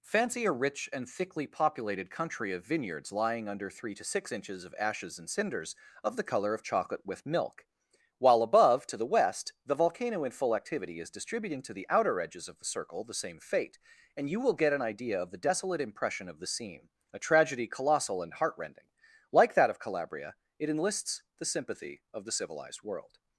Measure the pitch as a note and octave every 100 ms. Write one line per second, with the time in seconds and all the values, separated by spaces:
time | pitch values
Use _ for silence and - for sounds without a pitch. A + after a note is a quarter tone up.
0 | - G#3+ A#3+ A#3+ A3 B2+ C#3 - - C3+
1 | A#2+ - F#3 D#3+ C#3 - D3+ C#3 G#2+ F#2+
2 | F#2 - E3 - G2+ F2+ F#2+ D#3+ G#2+ D2+
3 | - G2 A2+ A#2 G#2+ G2+ G2 - A2+ G2+
4 | - G3 - A2+ F#2+ F#2+ F2+ - G#2+ G#2+
5 | F2 E2 E2+ - G#3 A2+ D#2+ - - -
6 | - B3 - A2+ G#2 A2 - G2+ - -
7 | F#3+ F3+ - D#3+ G#2 - _ _ _ _
8 | _ _ B2+ A#2 A2+ G#3 D#3+ A#2+ - G#2+
9 | A#2+ G#3+ G2+ - - _ - C#3 E3 -
10 | A#3+ G3+ C3 - C3 G#2+ - D3+ F2 E2
11 | E2 G2+ - A3+ G#3 C3+ - G2 - F#3+
12 | G3+ G2 E2 F2+ E2+ D#2+ - - D#2 E2+
13 | A2+ G#2 F#2+ E2 - F#3+ - _ _ -
14 | _ - C#3+ G3+ C4 E3 D3+ C#3+ A#2 G#2
15 | B2 F#2+ F2+ F#2 C#3+ F3+ F#3+ E3+ C#3 -
16 | A#2 - F2+ D#2 F2+ - A2 C#2+ _ _
17 | _ - - D#3+ D#3 B2+ A2+ - C3+ D3
18 | - F#2+ E2+ - D#3+ - D#2 - _ _
19 | _ - _ D3+ A#3 - B2 G2+ A2+ F#2
20 | D#2+ D2+ D2 - _ _ D3+ D#3 F#3+ G3+
21 | - - _ _ E3 E3 B2 G2+ D2 C#2+
22 | _ - G2+ - F2 D2+ C2+ - G#2 F2+
23 | - _ _